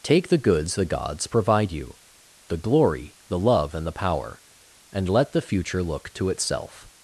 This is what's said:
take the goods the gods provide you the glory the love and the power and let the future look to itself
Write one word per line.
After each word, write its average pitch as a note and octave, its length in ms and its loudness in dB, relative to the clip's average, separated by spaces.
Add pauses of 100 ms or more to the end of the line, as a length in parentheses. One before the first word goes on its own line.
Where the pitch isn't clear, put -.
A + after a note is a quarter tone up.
take E3+ 240 4
the F3 100 4
goods E2 380 2
the G2 100 0
gods D2 420 -6
provide G#2+ 460 2
you C#2 240 -10 (520)
the F2 100 -2
glory F2 580 2 (120)
the F#2 100 -2
love F2+ 360 2
and D#2+ 120 -6
the D#2+ 60 -4
power D#2+ 500 -4 (500)
and F#2+ 160 -2
let A2+ 240 2
the E3 100 0
future F#2 400 -2
look D#2+ 320 -6
to F#2+ 160 -2
itself - 600 -6 (140)